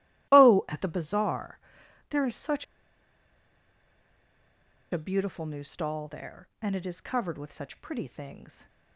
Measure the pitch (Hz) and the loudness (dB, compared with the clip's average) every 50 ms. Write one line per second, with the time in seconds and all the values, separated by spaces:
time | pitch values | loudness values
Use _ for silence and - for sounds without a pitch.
0 | _ _ _ _ _ _ 277 285 269 247 202 185 - - 160 - - 175 151 170 | _ _ _ _ _ _ 10 10 12 10 10 6 2 -2 -6 -4 -4 -4 -4 -4
1 | 156 - - 208 214 180 135 120 - - - _ _ - - - - - - - | -6 -2 -2 0 0 0 -2 -4 -6 -12 -16 _ _ -20 -20 -20 -20 -20 -20 -20
2 | _ _ - 294 277 247 - - - - 294 - - _ _ _ _ _ _ _ | _ _ -2 0 0 0 -2 -4 -4 -4 -4 -4 -4 _ _ _ _ _ _ _
3 | _ _ _ _ _ _ _ _ _ _ _ _ _ _ _ _ _ _ _ _ | _ _ _ _ _ _ _ _ _ _ _ _ _ _ _ _ _ _ _ _
4 | _ _ _ _ _ _ _ _ _ _ _ _ _ _ _ _ _ _ 185 156 | _ _ _ _ _ _ _ _ _ _ _ _ _ _ _ _ _ _ -6 -6
5 | 156 190 185 196 185 190 - - 160 156 151 143 143 - - - 156 151 156 156 | -4 -2 -2 -2 -2 -2 -6 -6 -8 -8 -8 -8 -10 -12 -8 -6 -4 -4 -4 -6
6 | 151 151 147 - - - 71 - - _ _ _ - 202 196 190 170 185 175 - | -8 -10 -12 -12 -12 -14 -14 -16 -20 _ _ _ -4 -4 -4 -2 -4 -6 -8 -8
7 | _ - - 247 208 180 156 - 143 - - - 143 - - _ - - 320 247 | _ -4 -4 -2 -2 -2 -6 -6 -10 -12 -10 -10 -10 -10 -10 _ -10 -8 -6 -6
8 | 151 127 - - 143 139 - - - - - - - _ _ _ _ _ _ | -6 -8 -10 -12 -14 -12 -14 -16 -18 -20 -20 -20 -20 _ _ _ _ _ _